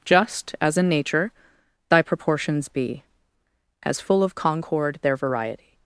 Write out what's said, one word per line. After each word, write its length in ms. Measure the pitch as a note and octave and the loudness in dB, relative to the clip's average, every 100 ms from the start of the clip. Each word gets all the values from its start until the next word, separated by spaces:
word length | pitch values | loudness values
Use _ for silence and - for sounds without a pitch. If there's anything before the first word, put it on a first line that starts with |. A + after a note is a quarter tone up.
"Just, 520 | - F3+ G#3+ - - - | 6 4 4 -6 -12 -2
as 180 | D#3 E3 | 0 2
in 120 | F3+ | 2
nature, 420 | D#3 D3 D#3 G#3 _ _ _ _ _ _ | 0 0 -2 -2 _ _ _ _ _ _
thy 120 | E3 | 4
proportions 680 | D#3+ E3+ - D3+ - D3 C#3 | 4 -2 -2 -2 -2 -4 -4
be, 340 | C#3 B2 B2+ _ _ _ _ _ _ _ _ | -6 -6 -8 _ _ _ _ _ _ _ _
As 180 | - C#3+ | -6 -6
full 220 | - G3 | 0 0
of 100 | F#3+ | 0
concord 640 | - E3 D#3 D#3+ D#3 D3 D3 | 0 -2 -2 -2 -2 -2 -2
their 120 | C#3+ | -2
variety." 600 | C3+ C3+ B2 A2+ G#2 _ _ | 0 -2 -2 -4 -8 _ _